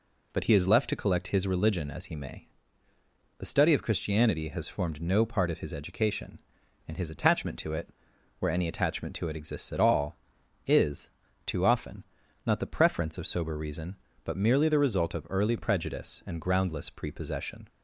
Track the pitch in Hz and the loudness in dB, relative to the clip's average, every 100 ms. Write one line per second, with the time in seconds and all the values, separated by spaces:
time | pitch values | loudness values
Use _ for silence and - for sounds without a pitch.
0 | _ _ _ - - 104 90 113 - - | _ _ _ -4 4 4 6 4 2 -2
1 | 104 90 - 98 95 90 107 92 73 71 | 0 0 0 0 0 2 2 0 -4 -6
2 | - 76 69 - - _ _ _ _ _ | -6 -6 -8 -10 -16 _ _ _ _ _
3 | _ _ _ _ - - 156 147 - 107 | _ _ _ _ 0 4 4 4 2 -2
4 | - 101 120 80 78 80 - - 87 76 | 2 2 4 2 -2 -4 -6 -4 -4 -2
5 | 82 98 113 - 87 80 78 78 - - | 0 2 2 0 0 -2 -4 -6 -8 -2
6 | 110 - - - _ _ _ _ - 82 | -2 -2 -10 -16 _ _ _ _ -10 -4
7 | 80 78 160 170 87 - 80 78 - _ | -4 0 2 2 -2 -4 -4 -4 -4 _
8 | _ _ _ _ 90 85 85 - 87 - | _ _ _ _ 0 2 0 2 0 0
9 | 80 - 82 78 76 76 - 78 110 87 | -6 -4 -4 -4 -6 -8 -4 2 2 2
10 | 73 - _ _ _ _ - 147 80 71 | 0 -8 _ _ _ _ 2 4 4 0
11 | - _ _ _ - 95 98 120 - - | -6 _ _ _ -6 2 2 2 -2 -14
12 | - _ _ _ - 107 - - 170 - | -16 _ _ _ -2 0 -2 2 2 2
13 | 80 - 85 90 80 76 78 76 82 95 | -4 -2 -2 -2 -2 -2 -4 -4 -8 -10
14 | _ _ - 82 104 135 156 147 143 95 | _ _ -6 0 2 4 4 4 2 2
15 | 85 85 - 95 107 117 - 95 82 69 | 0 -2 -2 0 0 0 0 0 0 -4
16 | - - - 85 90 92 95 76 - - | -4 -4 -4 -4 0 2 2 -2 -6 -6
17 | 76 - 76 73 - - - _ | -8 -6 -4 -4 -6 -12 -16 _